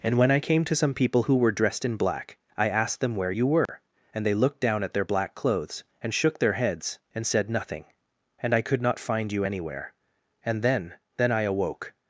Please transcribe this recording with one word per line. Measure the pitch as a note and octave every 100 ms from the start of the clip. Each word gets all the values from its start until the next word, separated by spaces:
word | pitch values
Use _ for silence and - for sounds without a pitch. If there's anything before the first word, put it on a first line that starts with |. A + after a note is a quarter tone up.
"And | A2+ A#2+
when | B2+
I | C#3
came | - D#3+
to | D#3+
some | D#3 C#3+
people | C3+ B2+ B2
who | A#2
were | C3 A#2
dressed | G#2+ G#2+ -
in | B2
black, | A2 F#2+ C#2+ - - _ -
I | G#2+
asked | G2+ A2 -
them | B2
where | G#2+ F#2
you | G2+ B2+
were, | D#3+ - - _ _ _
and | A2+ G#2+
they |
looked | G#2 C3+ -
down | A#2 G#2+
at | F#2+
their | G2+
black | F#2+ G2 F#2+
clothes, | - C3+ G2 D2+ - _ _
and | A#2
shook | - D#3 -
their | A#2
heads, | G2 A2+ E2 - - _ A2
and | A2+
said | A2 G#2
nothing; | A2+ - D#2 - _ _ _ _ _
and | A#2+
I | A#2
could | - B2+
not | B2 -
find | - A2 G#2+
you | G2+
anywhere. | G2 G2 D#2+ C#2 - _ _ _ _ _
And | - A2
then | A#2+ B2+ E2+ - _ -
then | B2
I | A2+
awoke. | G#2 G2 F2 - - _